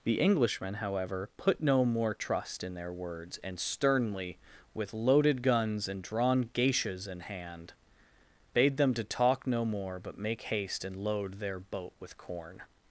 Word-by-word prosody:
The 115 - +2
Englishmen, 120 - +3
however, 95 -2 -3
put 195 -4 +2
no 135 -4 +5
more 115 -3 +1
trust - - -3
in 90 0 -6
their 90 0 -7
words 85 -1 -8
and 95 -2 -7
sternly, 110 - +1 0.4
with 110 -1 -5
loaded 130 +4 +5
guns 110 -5 +2
and 95 0 -5
drawn 120 +5 +2
geishas 120 -7 +2
in 90 -2 -8
hand, 85 -2 -10 0.8
bade 135 +3 +5
them 140 -3 +5
to 115 - -1
talk 125 +4 +2
no 120 -3 +1
more, 100 -4 -3
but - - -11
make 110 +2 -3
haste 100 -4 -2
and 95 +1 -7
load 100 -2 -2
their 100 -3 -4
boat 90 -1 -8
with - - -14
corn. 90 +1 -10
105 Hz, 165 wpm, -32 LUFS, 95-125 Hz, 0.8 s, no